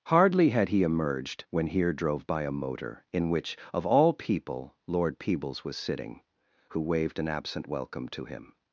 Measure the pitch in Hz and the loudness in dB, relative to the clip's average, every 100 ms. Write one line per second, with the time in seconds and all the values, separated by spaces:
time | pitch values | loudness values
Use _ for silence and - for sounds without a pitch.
0 | - 165 190 160 160 113 95 101 85 82 | 4 6 6 6 4 4 4 4 4 2
1 | 76 67 65 - - 85 82 92 87 71 | 2 -2 -6 -12 -4 -2 0 2 2 0
2 | 80 73 - 80 73 71 67 64 58 57 | 0 -2 -2 -2 -2 -4 -4 -6 -8 -12
3 | _ 90 85 82 - - - 85 85 127 | _ -2 0 0 -2 -12 -6 -4 2 4
4 | 165 151 - 92 - 64 65 _ - 87 | 4 2 -2 -2 -2 -8 -10 _ -4 0
5 | 85 69 - 85 71 65 73 69 - 71 | 0 -2 -2 -2 -2 -8 -10 -8 -6 -6
6 | 57 57 _ _ _ _ _ 82 78 82 | -6 -14 _ _ _ _ _ -4 0 0
7 | 80 - 80 76 - - 69 71 64 - | 0 -2 -2 -2 -6 -8 -6 -6 -6 -8
8 | 64 - 64 57 57 _ _ | -8 -10 -10 -12 -16 _ _